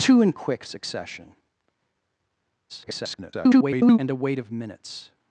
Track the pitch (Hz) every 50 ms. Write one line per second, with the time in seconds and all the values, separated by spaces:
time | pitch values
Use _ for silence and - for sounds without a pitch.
0 | - - 262 240 220 190 147 - - - 127 - - - - - - - - 104
1 | 87 - - - 87 - _ _ _ _ _ _ _ _ _ _ _ _ _ _
2 | _ _ _ _ _ _ _ _ _ _ _ _ _ _ - - - - - -
3 | 117 - - - 92 - - 107 82 262 254 262 233 139 127 - 240 240 233 220
4 | 135 131 135 131 131 135 139 131 120 107 117 113 117 110 - _ - - - -
5 | - - _ _ _ _